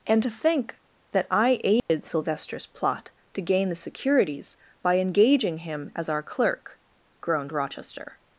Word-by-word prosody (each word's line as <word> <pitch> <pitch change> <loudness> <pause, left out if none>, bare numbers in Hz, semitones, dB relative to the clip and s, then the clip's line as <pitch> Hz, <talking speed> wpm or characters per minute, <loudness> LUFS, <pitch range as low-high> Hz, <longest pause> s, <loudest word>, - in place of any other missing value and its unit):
"And 220 0 +4
to 250 - +2
think 265 +3 -1 0.3
that - - +1
I 245 +3 +4
aided 195 -7 +2
Sylvester's 155 -1 -2
plot - - -3 0.2
to 195 - -4
gain 190 +1 +1
the 175 - -3
securities 170 - +1 0.2
by 180 0 +3
engaging 205 - +4
him 155 -3 -8
as 165 -1 -3
our 150 -1 -1
clerk," - - -2 0.4
groaned 150 -4 -2
Rochester. 140 -3 -6
180 Hz, 145 wpm, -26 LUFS, 155-225 Hz, 0.4 s, And